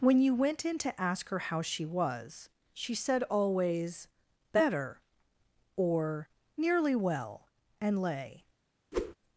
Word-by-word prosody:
When 260 0 +8
you 265 0 +6
went 280 +6 +1
in 330 -1 -1
to 260 -7 -3
ask 180 0 -1
her 190 - -1
how 165 -2 -2
she 165 0 -2
was 175 +2 -3 0.2
she 240 - -4
said 255 +4 +1
always 180 -6 0 0.4
"Better," 320 -2 +2 0.8
or 160 -4 0 0.3
"Nearly 320 -3 +3
well!" 185 -7 -2 0.3
and 210 -2 +1
lay 135 - -5
195 Hz, 120 wpm, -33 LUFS, 170-260 Hz, 0.8 s, When